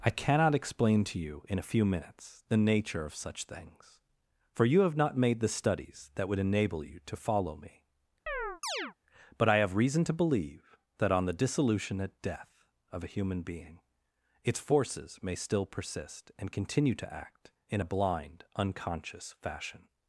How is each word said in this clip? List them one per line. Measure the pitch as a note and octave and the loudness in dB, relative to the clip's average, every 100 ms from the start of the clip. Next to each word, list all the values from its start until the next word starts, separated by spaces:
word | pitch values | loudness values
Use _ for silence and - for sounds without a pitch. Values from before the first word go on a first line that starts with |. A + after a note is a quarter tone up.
I | A#2 | 2
cannot | - - D3 D#3+ | 2 4 6 6
explain | C3+ - - A2+ G#2+ | 4 -2 2 4 6
to | G2+ - | 2 -4
you | D#2 D2 - | -6 -8 -4
in | F#2+ | -4
a | - | 0
few | A2+ | 2
minutes | G#2 F2 - - - - _ | 4 2 -4 -18 -20 -20 _
the | A2 | 4
nature | G#2+ G#2+ G#2 - | 4 4 0 -6
of | D2+ | -8
such | - - - | -8 -10 -10
things, | - - D#2+ _ - - _ _ _ _ _ | -12 -14 -16 _ -20 -20 _ _ _ _ _
for | - | 2
you | A#2+ E3+ | 6 6
have | F#3+ | 6
not | D3+ D3 | 2 0
made | C3 B2 A#2 | 2 2 2
the | A2 | 0
studies | - A2+ F#2 - - - | 0 0 0 -4 -16 -12
that | - G2 | -6 -2
would | G2 | 0
enable | F#2+ G#2 G#2 E2 | 2 2 2 -2
you | D2 D#2+ | -8 -14
to | - | -12
follow | - - G#2 E2+ | -6 0 0 0
me; | D#2 - _ _ _ _ _ D#5+ C5 G#4+ F4+ - D5 C#4+ - _ - - - | -6 -14 _ _ _ _ _ -8 -6 -6 -8 -8 -6 -6 -12 _ -20 -20 0
but | A2 | 4
I | G#2+ | 4
have | G2+ F#2+ | 4 2
reason | B2+ D#3 | 2 2
to | E3+ E3 | 0 0
believe | E3+ B2 D2 D2+ _ _ _ - | 2 0 -2 -10 _ _ _ -2
that | G2+ | 2
on | F#2 | 2
the | F2+ F2 | 2 0
dissolution | C3 - C3 G#2 - G2 | -2 2 2 2 0 -4
at | G2 _ | -6 _
death | G2 E2+ - _ _ _ _ | -8 -8 -12 _ _ _ _
of | F#2 | -10
a | E2+ | -8
human | G#2 F#2+ F2+ | -4 -2 -2
being, | F2 E2 D#2 E2+ _ _ _ _ _ _ | -6 -10 -12 -20 _ _ _ _ _ _
its | - - | -4 -4
forces | - D3 B2 - D2+ - | 2 2 2 -6 -12 -8
may | F#2 F2+ | -6 -6
still | - G#2 F#2+ | 0 0 0
persist | - - - D2 - - - | -6 -8 -10 -10 -16 -20 -12
and | G2 | -8
continue | - G2 - D3 G#2 | -6 -2 2 2 0
to | F#2+ | -6
act | D#2 - _ _ _ _ | -10 -12 _ _ _ _
in | G#2 | -4
a | |
blind, | F2 G2 G2 E2 D2 E2+ - - | -2 0 0 0 -6 -18 -10 -2
unconscious | G2 F#2 - E2 - - - - | -2 -2 -6 -6 -8 -16 -18 -10
fashion. | - D2+ - G2+ _ _ | -10 -8 -12 -14 _ _